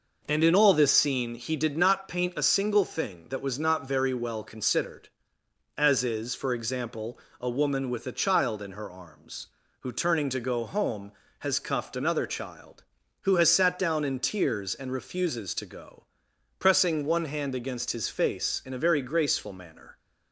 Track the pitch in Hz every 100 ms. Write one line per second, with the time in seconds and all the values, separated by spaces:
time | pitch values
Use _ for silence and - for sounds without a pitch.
0 | _ _ - 151 165 180 214 156 143 -
1 | 151 131 117 117 - 151 151 143 185 190
2 | - 175 180 165 135 - 208 202 180 -
3 | 123 87 80 131 135 123 160 156 131 135
4 | 131 127 117 113 - 113 - 160 104 76
5 | - _ _ _ _ _ _ - 147 127
6 | 123 110 120 - 135 120 117 127 117 113
7 | 110 - - _ 127 123 147 139 131 120
8 | 131 - - 185 135 104 101 98 104 92
9 | 85 76 78 - - _ _ _ 127 -
10 | 175 160 143 131 127 120 110 180 160 107
11 | 101 _ _ _ 147 135 - 135 - 127
12 | 147 156 120 - 98 82 80 - _ _
13 | _ _ - 180 165 - 185 180 175 156
14 | 143 131 - 208 151 107 98 - 131 127
15 | - 180 180 120 98 - 95 92 78 -
16 | _ _ _ _ _ _ 190 180 180 156
17 | 143 170 156 151 143 131 123 123 - 117
18 | - - 165 95 - - 131 131 160 156
19 | 127 160 147 - 107 95 85 80 65 -
20 | _ _ _